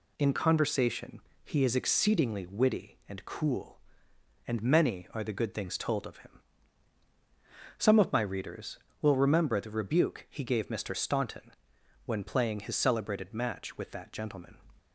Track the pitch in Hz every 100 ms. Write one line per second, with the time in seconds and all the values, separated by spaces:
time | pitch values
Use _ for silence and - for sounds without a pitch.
0 | _ - 143 127 160 160 147 - 123 -
1 | - - - _ - 147 131 120 - -
2 | 208 190 123 104 90 101 127 104 - _
3 | - 98 - - 151 110 - - - -
4 | - - _ _ - 117 113 156 147 92
5 | - 113 107 101 113 107 92 - - 104
6 | 90 - - - _ _ _ _ _ _
7 | _ _ _ _ _ - - - - 220
8 | 185 127 104 95 87 95 - - _ _
9 | 147 135 139 160 151 107 104 107 101 170
10 | 131 - - - 123 117 - 110 - -
11 | - 139 127 - - _ _ _ _ _
12 | - 110 98 135 117 107 - - 135 117
13 | 104 98 95 110 123 - - - 98 95
14 | 90 - 107 95 85 - - - _